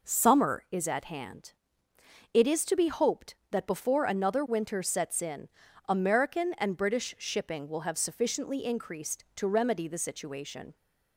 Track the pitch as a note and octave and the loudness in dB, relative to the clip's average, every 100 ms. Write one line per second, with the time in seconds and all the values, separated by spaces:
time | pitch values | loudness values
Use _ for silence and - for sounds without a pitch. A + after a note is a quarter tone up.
0 | - - A#3 C#4 E3+ - _ F3+ E3 C#3 | -2 4 6 6 4 -2 _ -4 -2 -4
1 | - D3+ G#2+ - - _ _ _ _ _ | -6 -10 -10 -14 -20 _ _ _ _ _
2 | - - _ A3+ A#3 D#4 - E4+ E4 - | -20 -20 _ 6 6 2 0 2 2 4
3 | C#4+ E3 - - _ G3 - F#3+ B3 C#4 | 2 2 -10 -20 _ -4 -2 -2 2 2
4 | B3 G3 F#3+ B3 C#4 A3+ G#3+ G3 E3+ F#3+ | 2 2 2 0 0 -2 -2 -4 -2 -2
5 | E3 - E3+ C#3+ - _ - - - G3 | -2 -4 -6 -8 -14 _ -20 -14 -2 2
6 | F#3+ A3+ C#4+ E4+ F4 - G3+ F3+ G3+ A#3+ | 4 4 2 0 -2 -2 -4 0 0 0
7 | - - - G#3+ - D#3+ D3 D#3 D#3+ D#3+ | -4 -10 -6 -6 -4 -8 -6 -4 -4 -4
8 | - - A#3 - C4 C4+ A#3+ A#3+ - D#3+ | -4 0 -2 0 -4 -4 -2 -4 -4 -10
9 | D#3 - - - G3+ G#3+ A#3+ F#3 E3 E3 | -8 -10 -10 -4 2 2 2 0 -2 -4
10 | - - D3+ C#3 C#3+ - - - _ _ | -6 -6 -10 -10 -10 -12 -14 -20 _ _
11 | _ | _